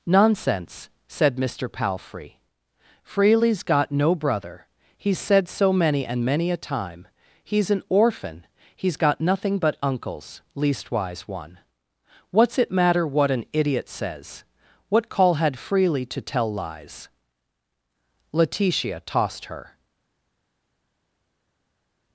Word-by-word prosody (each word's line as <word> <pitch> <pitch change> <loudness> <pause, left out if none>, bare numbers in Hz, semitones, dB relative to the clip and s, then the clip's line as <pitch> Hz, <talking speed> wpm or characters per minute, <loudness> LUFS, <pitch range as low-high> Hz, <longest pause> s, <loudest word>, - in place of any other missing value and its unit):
"Nonsense!" 190 - +2 0.2
said 140 -4 +1
Mister 130 -1 -3
Palfrey. 95 -1 -7 0.6
"Freely's 220 +1 +3
got 145 0 +1
no 145 +5 +3
brother, 145 - -4 0.3
he's 200 -2 -1
said 195 -3 +3
so 195 +1 +2
many 155 -7 +2
and 120 0 -3
many 150 +7 +1
a 175 - -1
time; 95 - -7 0.4
he's 210 -2 0
an 200 -2 +1
orphan; 190 - +1 0.3
he's 185 -5 -2
got 150 -2 +2
nothing 195 +3 0
but 155 -4 +1
uncles, 130 - -5
leastwise, 115 -10 -3
one. 90 -3 -10 0.7
What's 230 +7 +4
it 245 - +2
matter 175 -2 +3
what 145 -1 +2
an 125 -4 -1
idiot 145 -4 0
says? - - -9 0.5
What 225 +3 +3
call 180 -3 +4
had 150 -5 0
Freely 175 -10 0
to - - -6
tell 120 -5 -2
lies?" 105 -3 -9 1.2
Letitia 170 +4 0
tossed - - -2
her - - -13
155 Hz, 115 wpm, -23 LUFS, 125-190 Hz, 1.2 s, What's